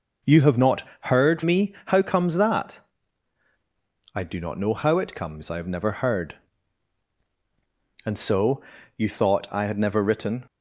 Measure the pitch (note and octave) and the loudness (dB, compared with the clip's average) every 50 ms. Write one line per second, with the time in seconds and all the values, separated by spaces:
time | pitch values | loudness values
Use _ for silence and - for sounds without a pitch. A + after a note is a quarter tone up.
0 | _ _ _ _ _ - D3 D#3+ C3+ D3+ B2 A#2+ B2+ C3 A2 - - - - _ | _ _ _ _ _ 6 6 6 6 6 4 6 4 4 2 0 -6 -16 -20 _
1 | - - C3 B2+ C3+ D3+ E3+ D#3+ E3 E3 F3 F#3 G#3 G3 - - - - - G3 | -2 0 2 4 4 2 2 0 0 0 2 2 0 -2 -6 -16 -4 0 0 0
2 | F#3+ - - F3+ F3+ F3 D#3 F3 G#3 A3+ F#3+ F#2+ - - - - _ _ _ _ | 2 2 0 0 0 0 0 0 0 0 0 -2 -4 -8 -14 -18 _ _ _ _
3 | _ _ _ _ _ _ _ _ _ _ _ _ _ _ _ _ _ _ _ _ | _ _ _ _ _ _ _ _ _ _ _ _ _ _ _ _ _ _ _ _
4 | _ _ _ G#2 F#2 E2 - F2 E2 E2 - F2 G2 G#2+ A2 - - D3+ D#3+ F3+ | _ _ _ -8 -8 -6 -6 -6 -6 -6 -6 -4 -2 -2 -2 0 2 2 2 2
5 | F3+ F3+ - - F2+ D#2 D#2 D#2 D#2 - E2 E2+ E2 F2+ F#2 F2 F#2+ G#2+ G2+ - | -2 -6 -8 -10 -10 -8 -8 -8 -8 -6 -6 -6 -6 -6 -6 -2 -2 -4 -2 -2
6 | - B2+ A2+ F#2 E2+ D2+ - - _ _ _ _ _ _ _ _ _ _ _ _ | -2 -2 -2 -2 -4 -8 -12 -20 _ _ _ _ _ _ _ _ _ _ _ _
7 | _ _ _ _ _ _ _ _ _ _ _ _ _ _ _ _ _ _ _ - | _ _ _ _ _ _ _ _ _ _ _ _ _ _ _ _ _ _ _ -10
8 | _ A2 G#2 - - - G#2+ F#2+ G#2 A#2+ C#3 - - - - - - _ _ - | _ -6 -2 -2 0 2 2 2 2 0 0 -2 -8 -20 -20 -20 -20 _ _ -4
9 | A2 G2+ - - A2 G2 G2 - - - - G2+ G#2 G#2 G#2+ G2+ G#2+ G#2 G2 G#2+ | -4 -4 0 0 2 2 2 0 -2 -6 -6 -4 -4 -4 -2 -2 -2 0 0 0
10 | G2+ G2+ G#2+ - - G#2 A2 B2+ B2+ _ _ _ | 0 0 -2 -2 -2 -6 -6 -6 -10 _ _ _